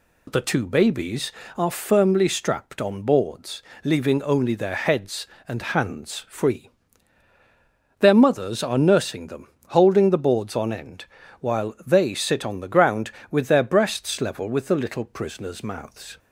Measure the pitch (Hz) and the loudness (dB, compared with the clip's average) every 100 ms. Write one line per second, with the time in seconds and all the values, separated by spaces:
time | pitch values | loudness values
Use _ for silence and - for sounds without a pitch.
0 | _ _ - 127 - 143 95 139 220 127 | _ _ -6 -6 -2 -4 0 2 2 0
1 | 87 123 - - - - 175 - - 208 | -6 -6 -8 -12 -14 -4 -4 -4 0 4
2 | 190 190 185 - - 87 _ - 101 98 | 4 4 2 0 -4 -4 _ -8 -8 -4
3 | 107 143 87 - - - _ - 139 151 | 2 2 2 -8 -16 -16 _ -8 -2 0
4 | 135 139 143 143 120 110 101 92 - 135 | 2 0 0 0 0 -2 -4 -4 -2 -2
5 | 101 - - - - 123 - 170 101 78 | -4 -14 -14 -18 -10 -8 -4 -2 -2 -8
6 | 76 - - - 147 107 _ _ _ _ | -12 -14 -14 -2 -2 -2 _ _ _ _
7 | _ _ _ _ _ _ _ _ _ _ | _ _ _ _ _ _ _ _ _ _
8 | 202 208 269 185 95 113 135 127 160 196 | 6 8 6 2 -6 -6 -2 2 4 4
9 | - 87 82 82 - _ _ 170 185 196 | 2 -10 -14 -16 -18 _ _ 4 6 6
10 | 196 180 139 117 104 117 110 104 73 90 | 4 2 2 0 0 -4 -2 -4 -10 -20
11 | - _ - - 123 117 107 - 123 180 | -20 _ -20 -10 -4 -4 -4 -10 2 2
12 | 147 95 - 139 110 98 95 170 160 107 | 2 -4 -4 -4 -4 -8 0 4 4 2
13 | 110 - - 147 127 147 123 185 214 - | -6 -12 -4 -4 2 2 4 2 0 -6
14 | - - 110 90 98 135 - 165 120 - | -8 -6 -6 -6 -4 -4 -2 -2 -2 -6
15 | 110 - 85 - 95 87 107 87 71 - | -10 -10 -10 -8 -12 -10 -10 -10 -14 -20
16 | - - _ | -20 -20 _